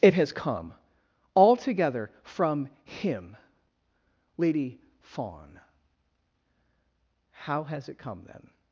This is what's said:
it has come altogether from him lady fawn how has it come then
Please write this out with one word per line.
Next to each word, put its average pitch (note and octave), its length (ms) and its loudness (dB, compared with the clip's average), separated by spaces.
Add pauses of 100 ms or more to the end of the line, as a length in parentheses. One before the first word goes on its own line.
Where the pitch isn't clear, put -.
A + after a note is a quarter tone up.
it F#3+ 140 8
has E3 180 0
come F2 420 -6 (640)
altogether F#3 720 4 (140)
from D3 440 -2 (160)
him G#2 520 -8 (1000)
lady D3+ 440 -2 (200)
fawn D#2+ 600 -12 (1700)
how D3+ 340 -6
has D3 240 -10
it - 100 -16
come F#2+ 260 -14
then - 260 -20 (220)